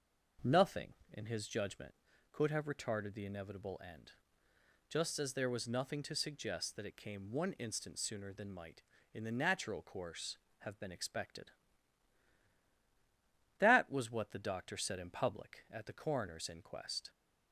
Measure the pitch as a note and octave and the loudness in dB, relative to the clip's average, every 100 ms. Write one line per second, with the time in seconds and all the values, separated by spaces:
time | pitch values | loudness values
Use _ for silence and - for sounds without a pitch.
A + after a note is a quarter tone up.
0 | _ _ _ - B2 E3 F#3+ - B1+ - | _ _ _ -2 6 8 8 4 -8 -14
1 | - - G#2+ A2+ G#2 A#2 G2+ - C#2+ _ | -14 -10 -4 -4 0 0 0 -4 -14 _
2 | _ - _ - D3+ D3+ D3+ C#3 - A2 | _ -20 _ 0 2 2 0 -4 0 0
3 | G2+ G#2 G2+ G2+ G2 G2 F#2+ F#2 F#2 D#2 | 0 -4 -4 -4 -4 -4 -6 -6 -10 -12
4 | A1+ - _ _ _ _ _ _ _ D3+ | -18 -20 _ _ _ _ _ _ _ 0
5 | E3 - C#3 C3+ B2+ A#2+ A#2+ B2 C3+ D3 | 0 0 -2 2 2 2 0 0 0 -4
6 | - D3+ D#3 C#3+ A2 E2+ - - G2+ - | -2 -2 -2 -2 -2 -2 -4 -6 -10 -8
7 | G#2+ G2+ G2 B2 F#3+ - A#2 - G2 - | -8 -8 -4 0 0 -2 -4 -4 -6 -6
8 | - G#2 G2 F#2+ G2+ F#2 E2 - _ - | -4 -4 -8 -8 -8 -6 -10 -14 _ -20
9 | _ - A2+ A#2+ E3 F#3 - F2 - G2 | _ -6 -2 2 2 2 0 -4 -4 -6
10 | F2 E2 - - _ _ A2 G#2 G2 E2+ | -6 -6 -8 -8 _ _ -8 -6 -10 -6
11 | - A2+ F#2+ - - _ _ _ _ _ | -4 -4 -4 -8 -14 _ _ _ _ _
12 | _ _ _ _ _ _ _ _ _ _ | _ _ _ _ _ _ _ _ _ _
13 | _ _ _ _ _ _ G#3 B3 - C3+ | _ _ _ _ _ _ 10 10 8 0
14 | A2+ A#2 G#2 G2 G2+ F#2 - G2 - F#2 | 0 0 -2 -2 -2 -2 -4 -4 -2 -4
15 | F2+ - B2+ - - - - A2 G#2+ - | -6 0 0 0 -12 -18 -10 -10 -10 -6
16 | D#3 C#3 F#2+ E2 - E2 - - - - | -2 -2 -2 -6 -8 -8 -10 -10 -6 -8
17 | - _ _ _ _ | -8 _ _ _ _